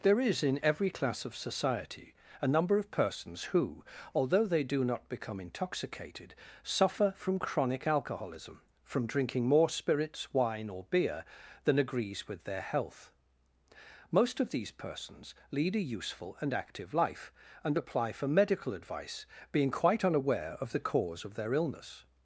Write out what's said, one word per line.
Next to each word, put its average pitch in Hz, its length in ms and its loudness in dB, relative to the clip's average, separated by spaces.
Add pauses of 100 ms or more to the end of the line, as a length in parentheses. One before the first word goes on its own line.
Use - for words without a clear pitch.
There 202 180 6
is 247 220 2
in 143 220 4
every 156 260 2
class - 360 -2
of 113 100 -8
society - 800 -4 (260)
a 139 60 2
number 175 320 4
of 208 100 -4
persons - 640 -2
who, 131 300 2 (300)
although 156 300 4
they 170 180 2
do 135 200 0
not 123 260 -2
become 113 300 -6
intoxicated, - 960 -8 (300)
suffer - 520 2
from 190 220 -2
chronic 131 480 0
alcoholism 95 760 -2 (220)
from 123 240 -2
drinking 123 400 0
more 151 220 6
spirits, - 640 -2
wine, 113 360 0
or 95 200 -8
beer 113 340 2 (400)
than 139 160 6
agrees 120 480 -2
with 95 160 -8
their 95 160 -4
health. - 540 -4 (960)
Most 233 300 4
of 247 100 0
these 113 220 -6
persons - 600 -12 (160)
lead 165 280 0
a 180 120 -2
useful 95 520 -6
and 143 120 0
active 98 400 -6
life, - 380 0 (320)
and 151 140 2
apply 117 340 0
for - 160 -4
medical 175 460 2
advice, 80 520 -8 (280)
being 139 180 4
quite 190 320 2
unaware 135 560 0
of 123 140 -4
the 139 120 -2
cause 87 380 0
of 101 120 -12
their 110 180 -2
illness. - 520 -4 (200)